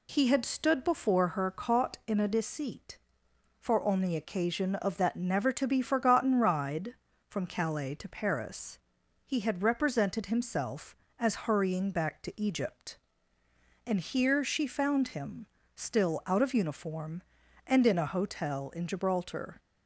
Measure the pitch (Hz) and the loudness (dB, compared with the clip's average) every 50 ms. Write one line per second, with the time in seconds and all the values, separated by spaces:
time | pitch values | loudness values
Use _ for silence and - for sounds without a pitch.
0 | _ - - 294 277 233 277 269 233 - - - - 311 320 262 247 349 320 - | _ -2 2 4 4 6 4 2 2 -4 -8 0 2 2 2 2 2 -2 -2 0
1 | - 220 185 180 180 175 - 202 190 185 - - - - 233 240 262 - - - | 2 2 4 4 4 2 0 -2 -2 -2 -4 -6 0 2 2 2 2 0 -4 -12
2 | _ - 220 208 208 202 208 226 214 - - - 302 254 - - _ - - _ | _ -2 0 0 0 2 0 -2 -2 -2 -8 -6 -6 -6 -6 -10 _ -20 -20 _
3 | _ _ _ _ _ _ _ _ _ _ _ _ _ - 233 214 - 208 190 190 | _ _ _ _ _ _ _ _ _ _ _ _ _ 2 2 4 4 2 0 2
4 | 190 180 170 156 - - - 196 175 175 170 - 190 185 196 - - 196 175 - | 0 0 -2 -2 -4 -4 -4 -2 -2 -2 0 0 -2 -2 -2 0 -2 -4 0 2
5 | 190 170 - 175 180 180 185 202 202 262 247 - 269 233 269 262 240 - 277 254 | 0 0 0 -2 -2 0 0 2 2 0 0 0 -2 0 0 0 0 0 0 2
6 | 247 254 247 254 254 262 262 247 233 190 165 147 139 139 147 160 190 240 - _ | 6 6 6 6 6 4 2 4 4 4 2 2 -2 -2 -4 -4 -6 -8 -12 _
7 | _ _ _ _ _ _ - 202 185 175 - - 170 160 156 151 139 131 147 - | _ _ _ _ _ _ -6 -4 -4 -4 -2 -2 -2 0 -2 -2 -4 -6 -6 -8
8 | - 185 - - - 202 160 120 110 - - - - - - _ _ _ _ _ | -10 -14 -10 -4 -2 0 0 -2 -4 -8 -10 -14 -14 -16 -18 _ _ _ _ _
9 | _ _ _ _ _ _ 269 247 185 226 196 175 190 220 233 - 294 285 240 233 | _ _ _ _ _ _ -4 -2 0 0 -2 2 2 0 2 2 0 2 4 2
10 | 208 190 - 220 202 - 220 240 240 - - 151 131 110 123 156 - - - _ | 2 2 0 -4 -4 -2 -2 -2 -2 -2 -4 -4 -4 -4 -6 -10 -12 -18 -20 _
11 | _ _ _ _ 233 226 - - - - 220 202 196 185 180 185 196 196 175 170 | _ _ _ _ 0 0 0 0 -2 0 2 2 2 2 0 0 -2 -2 -2 -2
12 | 160 151 - _ - - - - 208 208 165 - 135 - _ _ _ - - _ | -2 -2 -4 _ -12 -12 -6 -4 -4 -4 -2 -2 -6 -6 _ _ _ -18 -18 _
13 | _ _ _ _ _ _ _ _ _ _ _ _ _ _ _ _ _ 247 220 185 | _ _ _ _ _ _ _ _ _ _ _ _ _ _ _ _ _ -2 -2 -2
14 | 160 - - 254 254 262 277 294 269 - - - 302 247 - - 277 285 285 277 | -2 -2 0 2 4 4 4 2 0 -2 -2 -2 -2 -2 0 0 0 2 2 2
15 | 262 - - 147 139 110 92 - 220 _ _ _ _ _ _ - - - - 226 | 0 0 -2 -8 -8 -8 -10 -12 -14 _ _ _ _ _ _ -14 -12 0 2 2
16 | 196 170 160 - - - 185 202 269 262 - 214 185 156 143 - - 165 156 160 | 2 2 0 -2 0 0 2 2 2 2 2 0 0 0 -4 -6 -8 -8 -6 -6
17 | 156 156 160 180 - _ _ _ _ _ _ - _ - 262 262 240 240 190 175 | -8 -8 -8 -10 -12 _ _ _ _ _ _ -20 _ 2 4 6 6 6 4 4
18 | 156 135 - 185 202 - - - 170 147 139 135 139 135 - 165 175 165 196 175 | 0 0 0 -2 -2 -2 -4 -6 -4 -4 -4 -4 -6 -8 -6 -6 -4 -4 -4 -2
19 | - 190 185 180 175 - - - - - - - _ _ _ _ _ | 0 0 0 0 -4 -6 -8 -8 -8 -10 -14 -18 _ _ _ _ _